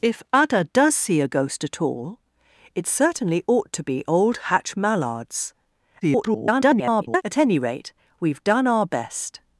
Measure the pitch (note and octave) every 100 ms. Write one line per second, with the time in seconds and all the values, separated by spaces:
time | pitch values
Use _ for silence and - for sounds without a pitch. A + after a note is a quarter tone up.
0 | A#3 A3 - C4+ D4+ G#3+ E3 B3+ D4+ -
1 | - D#3+ C#3 C#3+ C3+ - D3 - D#3 B2
2 | C3 A3+ _ _ _ _ - - - -
3 | D#4 E4+ G3 E3+ - A#3+ - - D3 C3
4 | - E3+ G#3+ A#3+ - F3+ - - G#3 G#3+
5 | B2 A#2 A#2 - - _ _ _ _ _
6 | E3+ C#3 - G3 B2+ B3+ C4+ A#3+ B2+ A3
7 | G#3+ F#4 G#3+ C4+ D4 E3 B2 B2 - _
8 | _ _ E3 C#3 - A3+ B3+ A3+ G3 C3
9 | - - - - _